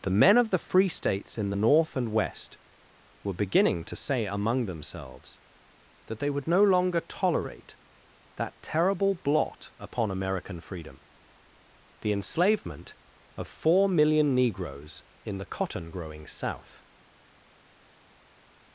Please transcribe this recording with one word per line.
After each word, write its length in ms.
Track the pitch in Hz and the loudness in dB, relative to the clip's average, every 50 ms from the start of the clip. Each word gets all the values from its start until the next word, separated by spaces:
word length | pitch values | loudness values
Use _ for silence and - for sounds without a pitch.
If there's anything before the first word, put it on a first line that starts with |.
| - | 0
The 60 | 95 | 2
men 280 | 92 101 127 170 214 | 4 6 6 6 6
of 120 | 240 240 220 | 4 4 2
the 80 | 196 | 0
free 300 | 175 - - - 185 196 | -2 -2 2 4 4 4
states 500 | 185 - - - 120 98 101 - - - | 4 0 -2 -2 -2 -2 -2 -4 -6 -4
in 140 | - 101 98 | -4 -2 0
the 80 | 98 | 0
north 400 | 98 104 117 143 160 160 - - | 2 4 4 4 4 4 0 -2
and 120 | 139 123 113 | -4 -2 0
west 480 | 104 110 95 - - - - - - - - - - _ - _ - - - - - - | 0 0 0 0 -4 -10 -14 -16 -16 -20 -20 -20 -20 _ -20 _ -20 -20 -20 -20 -20 -6
were 120 | - 101 90 | -6 -4 -2
beginning 500 | 87 104 95 - 180 208 170 98 85 82 | -2 -4 2 2 2 4 4 0 -2 -4
to 120 | - - | -6 -6
say 280 | - - - 139 123 110 | -6 -2 -2 0 0 0
among 400 | 95 98 101 101 110 123 131 120 | -2 -2 0 0 0 0 0 -2
themselves 760 | 95 87 80 78 - - 87 71 65 65 64 - - - - - - - - - - _ _ - - _ _ _ | -2 -4 -6 -8 -8 -8 -8 -10 -10 -12 -14 -16 -18 -20 -20 -20 -20 -20 -20 -20 -20 _ _ -20 -20 _ _ _
that 140 | - 113 - | -10 -6 -2
they 100 | 143 147 | -2 -2
would 180 | 139 143 139 | -2 -2 0
no 160 | 160 170 190 208 | 2 4 4 6
longer 380 | 202 185 180 180 185 165 170 | 6 4 4 2 0 -2 -2
tolerate 760 | 165 - - - - 180 160 113 85 - - - - - - _ _ _ _ - _ _ - _ _ _ _ | -4 -4 -6 -2 0 2 2 0 -2 -4 -8 -12 -16 -20 -20 _ _ _ _ -20 _ _ -20 _ _ _ _
that 180 | - 113 101 - _ | -6 -6 -6 -6 _
terrible 540 | - - - 156 170 190 196 165 196 196 196 | -12 -4 0 0 2 2 0 0 0 0 -2
blot 560 | 160 - 139 147 151 113 - - - - - - | 0 0 0 2 2 0 -2 -4 -14 -18 -18 -14
upon 320 | - 104 - - - 113 104 | -14 -14 -6 -2 -2 -2 0
American 520 | 95 92 98 95 95 90 - - 95 82 | 0 -2 -2 -2 -2 -2 -4 -6 -10 -10
freedom 400 | - - 95 87 78 78 67 - - - - - - - - _ _ - - - _ _ - - - - - _ | -8 -8 -8 -8 -8 -10 -14 -16 -20 -20 -20 -20 -20 -20 -20 _ _ -20 -20 -20 _ _ -20 -20 -20 -20 -20 _
the 120 | - 107 101 | 0 0 0
enslavement 800 | 101 101 - - 160 175 202 220 - - 85 73 71 - - - - _ - _ - - - - | 0 0 -2 0 2 4 4 2 2 -2 -8 -8 -8 -10 -14 -14 -16 _ -20 _ -20 -20 -14 -8
of 100 | - 95 | -8 -8
four 440 | - - - - 156 170 190 196 196 | -8 -10 0 2 4 4 6 4 4
million 440 | 185 165 151 156 156 151 151 147 131 | 4 4 4 4 4 4 4 4 4
negroes 720 | 127 127 120 92 92 90 73 69 69 78 - - - - _ _ _ _ | 4 2 2 0 -2 -6 -6 -6 -10 -12 -12 -12 -14 -14 _ _ _ _
in 120 | 113 98 | -6 -6
the 80 | 95 98 | -6 -6
cotton 440 | - - - 190 - - 101 82 82 | -8 -4 -4 -4 -4 -4 -8 -8 -6
growing 360 | 80 90 82 78 78 78 76 | -8 -8 -8 -8 -10 -10 -10
south. 560 | - - - - 117 80 - - - - - - _ _ _ - _ _ _ _ - _ _ _ _ _ _ _ - _ _ _ _ _ _ _ _ - _ _ _ _ _ _ _ _ _ _ _ | -8 -6 -4 -4 -4 -6 -6 -12 -20 -20 -20 -20 _ _ _ -20 _ _ _ _ -20 _ _ _ _ _ _ _ -20 _ _ _ _ _ _ _ _ -20 _ _ _ _ _ _ _ _ _ _ _